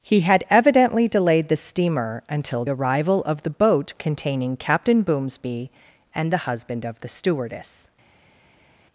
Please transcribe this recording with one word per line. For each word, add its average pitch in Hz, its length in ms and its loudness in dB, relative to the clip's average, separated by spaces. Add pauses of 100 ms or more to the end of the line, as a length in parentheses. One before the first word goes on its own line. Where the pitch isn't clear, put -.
He 208 180 4
had 185 280 4
evidently 240 580 4
delayed 170 400 2
the 156 80 2
steamer 139 720 -2
until 135 420 -4
arrival 139 560 0
of 151 180 -4
the 160 60 -4
boat 160 500 0
containing 135 580 -4
Captain 226 460 0
Boomsby 131 680 -4 (460)
and 165 180 -2
the 180 60 0
husband 120 460 -6
of 113 160 -10
the 123 60 -12
stewardess. - 840 -6 (1040)